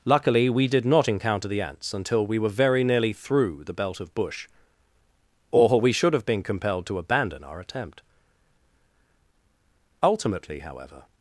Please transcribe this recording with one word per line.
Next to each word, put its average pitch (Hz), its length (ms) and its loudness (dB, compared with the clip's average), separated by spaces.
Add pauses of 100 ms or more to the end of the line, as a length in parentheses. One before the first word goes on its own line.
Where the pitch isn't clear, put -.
Luckily 127 460 4
we 131 180 2
did 123 180 2
not 139 220 4
encounter 104 400 -2
the 101 140 -2
ants 73 320 -8
until 107 320 -2
we 110 140 -2
were 110 100 0
very 127 340 2
nearly 120 300 2
through 98 520 -2
the 90 80 -10
belt 95 260 -6
of 90 160 -12
bush, - 320 -4 (1040)
or 117 300 6
we 120 120 4
should 170 200 2
have 127 120 -2
been 104 180 -2
compelled 95 440 -4
to 95 120 -6
abandon 87 440 -2
our 73 160 -14
attempt. - 420 -14 (2000)
"Ultimately, 101 560 0
however 69 480 -16 (140)